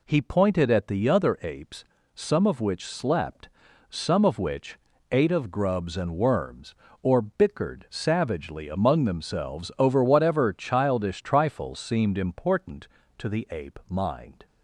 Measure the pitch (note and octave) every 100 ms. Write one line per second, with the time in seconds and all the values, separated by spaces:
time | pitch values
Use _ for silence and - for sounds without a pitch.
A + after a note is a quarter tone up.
0 | - D3 - F3 G3+ F3+ C#3 A2 - G2
1 | A2+ F#3+ D#3+ F#2+ E2+ C#2+ - - - _
2 | _ - - D3+ G#3 C3+ G#2+ F2+ - -
3 | B2 D#3+ D2+ _ - _ _ _ _ -
4 | - F#3 G#3 G#2+ E2 C#2+ - - _ _
5 | _ B2+ D#3+ F3 A2+ G2 G2 F#2 F2 F2
6 | F2 E2+ B2 A2 C2 A#1+ - _ - _
7 | C3 B2+ G#2+ - G#3 - E2 C2 - -
8 | - E3+ D3+ F2 D#2 D#2 D2 F2 A2+ D#3+
9 | A#2+ F2 - F2+ C2+ D2 F2+ - C3 C3+
10 | B2+ D3 E3 D#3 A#2 F#2+ - B2+ C#3 B2
11 | G#2 - - C#3 D#3 - C2+ C2+ - A2+
12 | G#2+ F#2+ F#2 - F3 F#3 - C#2 - _
13 | _ - A2 G#2+ - D#2+ C#2+ - - F#2
14 | F#2+ C2 B1 - - _